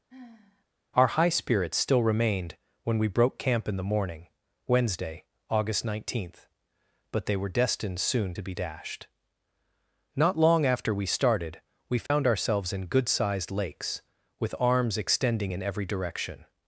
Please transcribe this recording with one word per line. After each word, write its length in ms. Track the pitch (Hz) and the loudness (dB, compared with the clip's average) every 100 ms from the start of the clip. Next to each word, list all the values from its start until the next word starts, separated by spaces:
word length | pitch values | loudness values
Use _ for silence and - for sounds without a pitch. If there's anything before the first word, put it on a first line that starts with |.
| _ 262 240 226 _ _ _ _ _ 127 | _ -20 -18 -20 _ _ _ _ _ 2
Our 120 | 127 | 4
high 220 | - 170 | 4 0
spirits 460 | - - 107 87 - | 0 0 0 2 -2
still 280 | - 127 | 2 4
remained 500 | 113 110 117 98 87 - _ _ | 4 2 2 0 -4 -12 _ _
when 140 | - 113 | -2 0
we 100 | 107 | 2
broke 280 | 107 123 - | 4 2 2
camp 300 | - 117 - | 0 0 0
in 100 | 95 | -2
the 140 | 98 | 0
morning 380 | 107 95 80 85 _ _ _ - | 0 -2 -6 -16 _ _ _ 0
(Wednesday, 560 | 123 120 90 85 78 _ _ _ | 2 2 -2 -6 -8 _ _ _
August 340 | 110 107 104 | 0 0 -2
nineteenth), 640 | 117 104 - 120 87 - _ _ _ _ _ _ _ | -2 -6 -4 -4 -6 -12 _ _ _ _ _ _ _
but 160 | 107 - | -4 0
they 80 | |
were 140 | 98 98 | 0 0
destined 500 | 104 120 - 101 90 | 0 0 0 -4 -4
soon 340 | - 120 98 | -2 0 -2
to 80 | 90 | -4
be 100 | 92 | -6
dashed. 560 | 92 85 78 - - - _ _ _ _ _ _ _ _ _ _ 135 | -4 -6 -8 -12 -12 -16 _ _ _ _ _ _ _ _ _ _ 0
Not 200 | 165 165 | 0 4
long 300 | 160 165 139 | 4 6 2
after 260 | 127 - | 0 0
we 140 | 101 98 | -2 -2
started 540 | - 131 107 82 - _ _ _ | 2 2 2 -2 -10 _ _ _
we 120 | 123 | -4
found 260 | - 147 135 | 0 0 2
ourselves 460 | 107 - 104 95 | 2 0 -2 -2
in 140 | 95 90 | -6 0
good 220 | 131 123 | 0 0
sized 440 | - 104 101 - | -2 0 -2 -2
lakes, 500 | 98 90 - - - _ _ _ _ | -4 -4 -6 -10 -10 _ _ _ _
with 160 | 113 - | -4 0
arms 400 | 123 127 120 104 | 2 2 0 -2
extending 540 | - - 123 113 98 | -2 0 0 0 -2
in 100 | 90 | -2
every 240 | 98 95 | -2 -2
direction. 600 | 98 98 90 - - 73 78 _ | -2 -2 -2 -6 -10 -10 -16 _